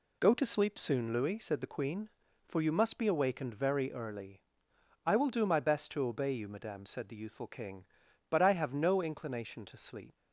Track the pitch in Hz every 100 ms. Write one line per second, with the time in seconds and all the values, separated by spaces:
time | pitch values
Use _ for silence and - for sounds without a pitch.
0 | _ _ 190 240 247 - 208 - - 131
1 | 117 120 143 220 - 139 - - 139 180
2 | 214 _ _ _ _ 165 156 165 220 -
3 | 220 160 131 127 127 104 135 143 131 123
4 | 113 104 98 95 _ _ _ _ _ _
5 | - 208 277 233 202 160 143 151 - 151
6 | 127 113 139 127 104 104 110 101 101 -
7 | 104 110 110 - 117 - 104 95 90 _
8 | _ _ _ 160 190 185 147 143 165 190
9 | 165 151 143 120 113 - 98 - - 110
10 | 101 _ _